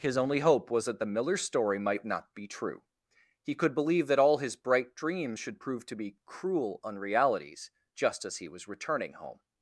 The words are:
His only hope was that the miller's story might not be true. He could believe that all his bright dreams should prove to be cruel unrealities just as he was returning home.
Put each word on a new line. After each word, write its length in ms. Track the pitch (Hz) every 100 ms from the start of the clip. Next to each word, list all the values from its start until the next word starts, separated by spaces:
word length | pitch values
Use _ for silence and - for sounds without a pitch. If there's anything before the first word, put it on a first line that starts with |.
His 160 | 143 127
only 220 | 131 143
hope 320 | 156 131 -
was 140 | 117
that 120 | 117 104
the 80 |
miller's 380 | 107 104 139 185
story 340 | - 139 107 101
might 260 | 101 104
not 300 | 110 90 -
be 140 | - 104
true. 340 | - 104 - _ _ _ _ _ _
He 100 | -
could 220 | 143 160
believe 320 | 131 147 175 143
that 100 | 139
all 220 | 139 147
his 160 | 135
bright 400 | - 127 127 123
dreams 440 | - 156 180 139 110
should 220 | - 104
prove 300 | - 123 117
to 80 | 110
be 220 | 104 -
cruel 560 | _ - 190 180 110 90
unrealities 880 | 110 101 101 107 135 98 73 76 - _ _ -
just 280 | 127 -
as 140 | 101 -
he 100 | 85
was 200 | 90 101
returning 460 | 98 - 147 85
home. 260 | - 73 57 _ _